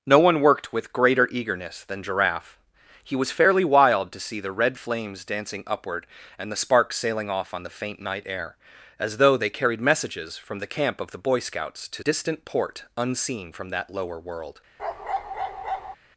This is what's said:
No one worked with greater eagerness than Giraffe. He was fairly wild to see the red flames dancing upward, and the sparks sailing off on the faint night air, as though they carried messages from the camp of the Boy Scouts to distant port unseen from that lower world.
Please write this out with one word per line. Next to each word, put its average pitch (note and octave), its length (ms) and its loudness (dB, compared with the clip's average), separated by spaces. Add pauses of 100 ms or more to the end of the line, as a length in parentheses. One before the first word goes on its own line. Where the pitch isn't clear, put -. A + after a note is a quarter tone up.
No C#3 120 8
one E3 240 6
worked - 320 4
with A2+ 200 -4
greater B2+ 380 4
eagerness F#2+ 520 -6
than G2 180 -8
Giraffe. F#2 560 0 (460)
He - 120 -6
was C3 160 0
fairly F#3+ 320 2
wild C3 480 6
to G2+ 80 -14
see G#2+ 200 -8
the G2 120 -6
red A#2+ 280 0
flames A2 480 -6
dancing G#2 420 -6
upward, F2 400 -6 (300)
and G2+ 140 -8
the G#2 60 -6
sparks - 400 2
sailing A2 320 -2
off F#2+ 240 -4
on F2+ 100 -8
the F2 60 -10
faint - 300 -10
night G2 260 -6
air, F2+ 300 -8 (420)
as G#2+ 200 -4
though C3+ 180 8
they A2 140 -2
carried A#2 320 0
messages G#2 560 0
from - 220 -10
the G2+ 80 -6
camp C3 340 -2
of F#2 100 -6
the - 60 -14
Boy B2 220 2
Scouts - 500 -8
to - 140 -14
distant D#3 460 -2
port - 400 -4 (120)
unseen A#2+ 560 -4
from F#2 180 -12
that F2+ 220 -4
lower F2 260 -6
world. E2 380 -10 (1600)